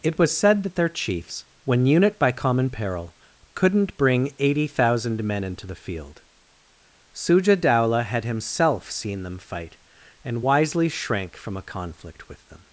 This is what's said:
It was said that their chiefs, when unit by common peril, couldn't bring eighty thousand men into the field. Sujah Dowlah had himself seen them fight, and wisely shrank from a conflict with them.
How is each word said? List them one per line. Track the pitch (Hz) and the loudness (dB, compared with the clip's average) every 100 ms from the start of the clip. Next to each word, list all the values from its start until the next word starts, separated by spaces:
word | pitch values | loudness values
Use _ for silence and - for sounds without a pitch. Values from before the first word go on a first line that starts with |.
It | 151 156 | -2 2
was | 170 | 2
said | - 208 208 | 4 4 4
that | 190 | 0
their | - 170 | -2 -2
chiefs, | - - 87 - - - _ | -2 -4 -4 -6 -16 -16 _
when | - 123 | 0 4
unit | 131 156 208 214 | 6 6 4 2
by | 131 | 0
common | 127 135 127 131 | 0 0 0 0
peril, | 113 104 90 85 _ _ _ _ | -2 -4 -4 -8 _ _ _ _
couldn't | - 185 180 196 - | 0 2 2 -2 2
bring | 135 123 139 - | 2 4 0 0
eighty | 139 143 151 | 0 0 -2
thousand | - 120 120 117 110 | 2 2 2 -2 -4
men | 107 104 | -2 -2
into | 95 90 92 | -4 -8 -12
the | |
field. | 90 - 82 71 76 _ _ _ _ _ _ _ _ _ | -12 -10 -10 -10 -20 _ _ _ _ _ _ _ _ _
Sujah | - - 175 185 196 | -8 2 2 4 2
Dowlah | 165 117 117 117 | 4 2 2 0
had | 110 120 | -2 -4
himself | 110 113 - - 160 107 - | -4 -6 -6 0 0 0 -6
seen | - 107 98 | -10 -8 -8
them | 92 90 | -8 -10
fight, | - 90 82 - _ _ - _ | -10 -10 -10 -16 _ _ -20 _
and | 131 120 | -8 -2
wisely | 127 139 156 170 165 | 2 2 2 0 -2
shrank | - - 107 90 | -4 -4 -4 -4
from | - - 98 | -10 -8 -8
a | |
conflict | - 98 87 82 87 - - | -8 -8 -8 -10 -18 -18 -20
with | 82 _ | -20 _
them. | - _ | -20 _